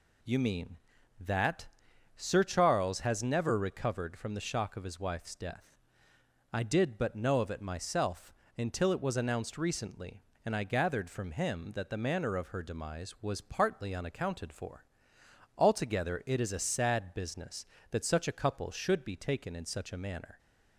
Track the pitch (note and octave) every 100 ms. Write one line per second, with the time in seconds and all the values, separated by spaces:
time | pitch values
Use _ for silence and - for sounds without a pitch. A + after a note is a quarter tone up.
0 | _ _ A2 B2+ A#2+ F2+ F#2 F2+ _ _
1 | _ - F#2 F#2+ A#2 - - _ - -
2 | _ - - F3+ F#3+ - F3 A2+ F#2 F#2+
3 | A#2+ G#2+ B2 D#3 D#3+ A2 G2 - A#2+ F#2+
4 | E2+ F2+ A2 G#2 - A#2+ G#2 - F#2 F2
5 | F#2+ F2 - - F2+ - - _ _ _
6 | _ _ _ _ _ A2+ A2+ D#3+ F3 A2
7 | A#2 G#2+ B2 C3+ G#2 G2+ G2 F2+ - F3
8 | A#2+ E2+ - - _ - A#2 - F#3 D#3+
9 | C3+ A#2+ B2 A#2+ A2+ - E3+ E3 G#2+ -
10 | F2+ G2 _ _ A2+ G#2+ G2 A#2+ F3 B2+
11 | F2 - F#2 E2 F3 F2+ G2 G2+ F#2+ A2
12 | A#2+ F3+ C3+ F#2 E2+ F#2+ E2 E2 D#2 D#2
13 | F#2+ - G#2 G2+ - - A3 - G2+ F2+
14 | F2 - F3+ F#3 D#2 - F#2 - _ _
15 | _ _ - - - - F#3+ G#3+ C3 G2+
16 | E2+ F2+ - B2+ A2+ F#2+ - - A#2+ A#2
17 | F#2+ G2 F2+ - F2 - - - - A2+
18 | - E3+ D3+ - C#3 - E2+ - - F#3
19 | C3 F#2 - C#3 F#2 E2+ E2 - - F2+
20 | G2 F2 - - _ _ _